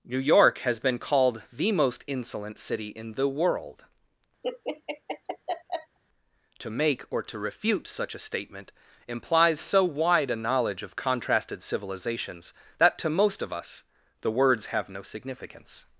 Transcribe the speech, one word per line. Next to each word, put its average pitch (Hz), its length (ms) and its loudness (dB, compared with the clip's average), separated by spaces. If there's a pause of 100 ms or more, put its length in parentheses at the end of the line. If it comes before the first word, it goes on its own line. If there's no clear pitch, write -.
New 127 140 -6
York 139 420 6
has 120 200 0
been 127 180 2
called 127 460 2 (100)
the 156 180 2
most 147 360 2
insolent 113 500 -4
city 110 300 -2
in 110 260 -10
the 135 140 2
world. 135 580 -2 (2750)
To 117 100 -8
make 139 400 0
or 117 140 -2
to - 140 -10
refute 151 480 -2
such - 280 -6
a 101 80 -10
statement 98 500 -8 (360)
implies 160 520 2
so 196 240 2
wide 160 460 2
a 117 60 2
knowledge 113 460 0
of 98 140 -10
contrasted 120 680 0
civilizations 98 920 -6 (240)
that 175 220 4
to 160 100 0
most 190 320 2
of 92 100 -4
us - 320 -8 (380)
the 113 80 0
words 123 360 4
have 107 220 -2
no 98 140 -10
significance. - 840 -12 (140)